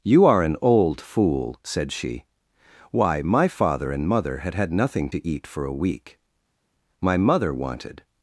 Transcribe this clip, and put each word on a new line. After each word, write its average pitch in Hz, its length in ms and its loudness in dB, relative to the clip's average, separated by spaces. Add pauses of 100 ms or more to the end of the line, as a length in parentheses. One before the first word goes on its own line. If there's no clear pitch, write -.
"You 151 220 6
are 113 160 6
an 80 220 0
old 104 360 4
fool!" 69 640 -2
said 73 280 -6
she. 60 340 -8 (640)
"Why, 85 320 0
my 117 260 2
father 69 440 -2
and 71 160 -4
mother 82 300 -2
had 85 180 -8
had 92 180 -4
nothing 90 380 -2
to 85 180 -8
eat 76 180 -6
for 71 200 -8
a 67 100 -6
week. - 460 -6 (800)
My 92 160 0
mother 104 380 0
wanted 64 480 -10 (200)